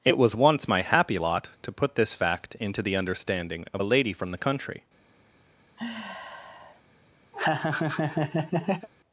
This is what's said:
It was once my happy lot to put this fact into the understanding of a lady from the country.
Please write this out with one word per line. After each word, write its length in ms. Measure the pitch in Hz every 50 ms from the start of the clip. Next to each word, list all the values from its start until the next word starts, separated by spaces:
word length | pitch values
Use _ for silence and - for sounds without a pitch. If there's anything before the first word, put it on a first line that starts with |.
| _
It 140 | 131 131
was 180 | - 127 110 -
once 320 | 113 135 151 156 139 -
my 140 | - 104 90
happy 380 | 95 - 120 165 180 - 104
lot 320 | 87 82 82 85 87 - - - _ -
to 100 | - 98
put 240 | - 139 135 -
this 160 | - 110 - -
fact 420 | - 92 85 85 - - - - -
into 200 | 113 101 98 -
the 140 | 95 101 95
understanding 680 | 95 95 90 90 - - - 98 90 87 85 85 85 82 - -
of 100 | 98
a 60 | 101
lady 280 | 101 120 139 131 110
from 200 | 92 - 95 90
the 60 | 90 -
country. 460 | - 139 135 131 - - - - _ _ _ _ _ _ _ _ _ _ _ _ _ _ _ _ _ _ _ - 233 233 226 220 214 202 185 - - - - - - - - - - - - _ _ _ _ _ _ _ _ _ _ _ - - - 165 151 - - 160 143 - 160 151 - - 160 143 - 165 151 147 - 165 151 - - 165 165 - 185 175 - - _ _ _ _